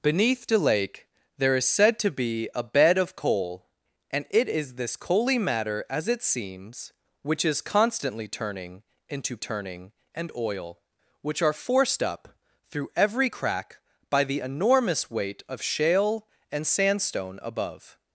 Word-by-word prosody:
Beneath 220 +12 +3
the 225 - +5
lake 100 - +1 0.3
there 135 0 +3
is 130 0 +2
said 215 - +6
to 205 - +2
be 115 - -3
a 120 - -2
bed 150 +9 +6
of 185 -2 0
coal, 90 -2 -2 0.4
and 145 0 -2
it 230 +4 +4
is 150 -5 -3
this 125 -1 -4
coaly 240 +8 +2
matter, 110 - -1
as 160 - -3
it 240 0 0
seems, 105 - -3 0.3
which 155 +3 0
is 150 -3 +2
constantly 210 - +1
turning 95 -4 -7 0.3
into 135 -4 -4
turning 95 -4 -7 0.2
and 170 0 -6
oil, 100 -7 -5 0.4
which 150 +3 -3
are 155 -1 +4
forced 255 - +2
up - - -5 0.4
through 145 -4 -6
every 245 +5 +3
crack - - -4 0.3
by 140 0 +4
the 140 +1 -2
enormous 180 - +2
weight 100 -3 -4
of 130 - -8
shale 205 +7 +2 0.3
and 150 +1 -3
sandstone 195 - +1
above. - - -7
145 Hz, 150 wpm, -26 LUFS, -, 0.4 s, said